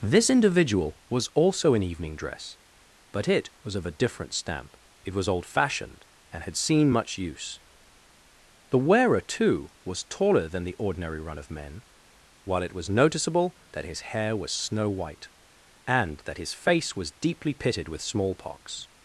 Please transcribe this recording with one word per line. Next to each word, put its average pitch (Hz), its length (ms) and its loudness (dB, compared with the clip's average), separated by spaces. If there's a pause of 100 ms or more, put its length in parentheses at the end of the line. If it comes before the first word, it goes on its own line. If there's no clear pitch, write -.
This 180 280 6
individual 170 640 4 (140)
was 123 240 -2
also 160 400 4
in 104 80 4
evening 82 340 -4
dress, - 400 -10 (560)
but 104 160 -2
it 190 220 2 (140)
was 101 120 -8
of 87 100 -4
a 85 60 -4
different - 400 -2
stamp. - 460 -6 (260)
It 92 100 -8
was 95 140 0
old 92 160 0
fashioned - 640 -2 (260)
and - 120 -10
had 87 120 -10
seen 151 340 4
much 117 300 2
use. - 420 -8 (1080)
The 131 80 4
wearer, 170 440 4
too, 101 480 0 (140)
was 92 220 -8
taller 170 420 2
than 87 160 -4
the 90 140 -6
ordinary 85 420 -4
run 78 200 -8
of 73 120 -14
men, 73 300 -12 (640)
while 92 180 0
it 87 120 -6
was 90 160 -8
noticeable 160 680 2 (160)
that - 140 -8
his - 260 -10
hair 110 240 -2
was 90 160 -4
snow 107 380 -2
white, 87 400 -8 (580)
and 104 380 2
that - 120 -8
his 85 140 -8
face - 420 0
was 90 180 -6
deeply 160 420 -4
pitted 98 340 -2
with 80 140 -8
smallpox. - 840 -4 (180)